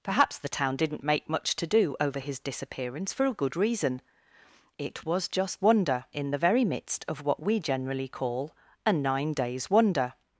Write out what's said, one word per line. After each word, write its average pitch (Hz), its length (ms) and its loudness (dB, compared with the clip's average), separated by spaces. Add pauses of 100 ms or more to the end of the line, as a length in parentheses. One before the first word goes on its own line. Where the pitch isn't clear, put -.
Perhaps - 360 0
the 143 100 -6
town 135 280 -2
didn't 151 260 -2
make 151 260 0
much - 280 -2
to 165 100 -4
do 180 320 2
over 143 200 0
his 135 200 -6
disappearance 135 720 -6
for 269 120 0
a 269 80 0
good 135 220 -2
reason 170 460 0 (800)
it - 240 -8
was 180 220 -2
just - 340 -4
wonder 185 480 4
in 143 220 -4
the 139 80 0
very 196 260 4
midst - 440 -2
of 143 140 -4
what 143 200 0
we 208 180 2
generally 135 480 -2
call 131 440 -4 (340)
a 214 80 4
nine 139 400 2
days' 127 360 -2
wonder. 190 440 4 (260)